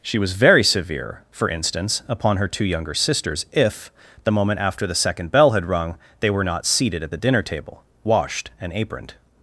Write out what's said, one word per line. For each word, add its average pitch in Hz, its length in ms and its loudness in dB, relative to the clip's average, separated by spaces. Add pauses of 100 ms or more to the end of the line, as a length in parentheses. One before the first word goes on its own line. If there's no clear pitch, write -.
She - 140 -2
was 95 160 0
very 127 300 6
severe, 78 640 -2
for - 180 -2
instance, 85 600 -4
upon 107 300 0
her 98 100 0
two - 180 -2
younger 82 300 -2
sisters - 560 -2
if, 113 400 0 (320)
the 110 80 2
moment 104 280 2
after 98 280 -2
the 87 80 -4
second 87 360 -2
bell 139 200 8
had 98 140 0
rung, 82 300 -2 (240)
they 107 120 2
were 98 120 0
not 87 220 -2
seated 90 380 0
at 78 80 -8
the 85 80 -6
dinner 120 260 2
table, - 400 -8 (220)
washed 104 460 0 (100)
and 87 120 -6
aproned. 98 420 -6 (280)